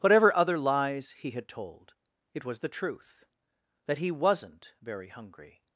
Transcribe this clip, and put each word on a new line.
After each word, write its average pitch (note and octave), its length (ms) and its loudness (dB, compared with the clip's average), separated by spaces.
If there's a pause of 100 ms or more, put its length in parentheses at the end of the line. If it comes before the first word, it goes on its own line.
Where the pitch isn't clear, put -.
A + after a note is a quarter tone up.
Whatever G#3 340 6
other F3 220 2
lies C#3 540 0
he - 180 -10
had A#2 180 -10
told, F2 460 -14 (400)
it D3 100 -10
was B2 160 -8
the E3 80 -8
truth - 560 -10 (600)
that D3 120 -2
he F3 160 -4
wasn't D#3 680 -2
very G2 260 -10
hungry. F#2+ 540 -20 (120)